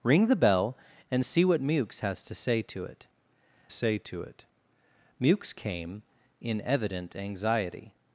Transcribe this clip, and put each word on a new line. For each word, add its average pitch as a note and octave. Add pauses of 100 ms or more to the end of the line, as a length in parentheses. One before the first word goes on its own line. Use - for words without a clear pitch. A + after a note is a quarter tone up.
Ring D#3
the A#3
bell A2 (340)
and B2+
see E3+
what F3
Mewks C#3
has G2
to -
say A2+
to F#2+
it - (640)
say A2
to F#2
it." - (720)
Mewks D3+
came, F2+ (360)
in A2
evident G2
anxiety. G2+ (200)